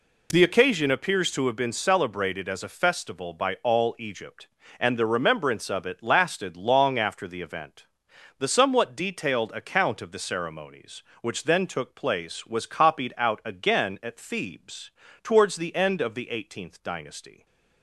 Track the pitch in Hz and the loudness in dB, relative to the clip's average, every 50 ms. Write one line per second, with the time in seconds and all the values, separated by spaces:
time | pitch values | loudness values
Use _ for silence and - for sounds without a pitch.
0 | _ _ _ _ _ _ 160 175 175 170 - 233 262 285 214 160 151 135 135 127 | _ _ _ _ _ _ 6 6 6 8 8 6 6 6 4 2 2 0 0 0
1 | - - 196 190 175 - - - 135 127 113 110 123 117 113 - - 190 185 185 | 0 -2 0 0 0 -2 -2 0 -2 -2 0 -2 -4 -4 -4 -2 2 2 4 4
2 | 156 120 104 101 98 95 92 98 92 95 95 92 - 95 - - - 180 170 - | 2 0 0 -2 -2 -2 -2 -4 -6 -6 -6 -6 -8 -12 -4 0 0 0 0 0
3 | - - 98 85 90 87 82 82 98 95 95 - - 120 117 117 117 117 - - | -10 -12 -12 -10 -10 -12 -4 -2 -2 -2 -2 -2 0 2 2 4 2 0 -2 -6
4 | 117 107 92 - 85 71 _ - - _ _ _ _ - - - - 123 127 117 | -12 -12 -12 -12 -16 -16 _ -20 -20 _ _ _ _ -20 -8 -2 0 0 2 2
5 | 113 110 113 117 139 196 254 226 151 135 113 98 - - 101 92 85 92 92 _ | 2 2 2 2 4 2 2 2 0 -2 -2 -2 -4 -4 -4 -4 -4 -6 -10 _
6 | 113 113 135 180 180 165 - - 107 92 80 87 95 117 131 135 139 139 131 120 | 0 2 2 2 2 0 -4 -10 -10 -10 -10 -6 0 4 4 4 4 4 2 0
7 | 107 101 - - 101 87 87 87 85 78 - 82 76 71 _ - _ _ _ _ | -2 -2 -2 -6 -12 -10 -8 -10 -10 -8 -8 -10 -10 -12 _ -20 _ _ _ _
8 | _ _ _ - - - _ _ 135 135 - 240 262 269 254 247 214 - 127 - | _ _ _ -20 -20 -20 _ _ -4 0 4 4 4 4 4 2 2 0 -2 -6
9 | 185 196 180 - - 143 131 120 113 104 - 110 - - - 190 190 143 104 - | -6 -6 -6 -4 -2 0 0 0 -2 -2 -6 -12 -12 0 2 2 2 2 0 -4
10 | 104 85 92 90 - - 101 92 87 82 78 78 76 71 69 69 - - - - | -10 -10 -10 -10 -6 -4 -4 -4 -4 -4 -8 -10 -14 -16 -18 -20 -20 -20 -20 -20
11 | _ _ - - - 120 110 - - 147 165 185 190 - - 139 123 _ _ - | _ _ -20 -6 -6 -6 -6 -2 0 2 2 2 2 -2 -4 -6 -6 _ _ -6
12 | - 135 107 90 85 82 - - - - 110 113 - - - - 156 160 156 156 | -2 -2 -2 -2 -2 -8 -12 -14 -10 -4 -4 -4 -4 -4 2 4 4 4 4 2
13 | 131 117 - - 120 117 110 - _ 113 98 90 - 190 226 185 117 98 95 - | -8 -8 -4 0 0 0 0 -2 _ -12 -12 -2 0 2 2 2 0 -2 -4 -8
14 | - 117 - - - - 233 226 143 92 78 - _ - - - - - _ _ | -10 -12 -12 -12 -12 -8 -8 -6 -6 -8 -10 -14 _ -18 -16 -16 -16 -18 _ _
15 | - - - _ _ - 233 220 208 196 - 165 165 170 - 160 190 190 196 170 | -20 -20 -20 _ _ 4 6 6 6 6 2 -6 -6 -4 0 0 2 2 2 0
16 | 131 113 107 123 120 - 117 113 - _ - 110 90 78 - - _ 95 85 82 | -2 -4 -4 -6 -8 -6 -6 -8 -8 _ -12 -12 -12 -12 -14 -12 _ -8 -8 -8
17 | 73 71 - - - - 50 _ _ _ _ _ _ _ _ _ | -10 -12 -16 -16 -18 -18 -20 _ _ _ _ _ _ _ _ _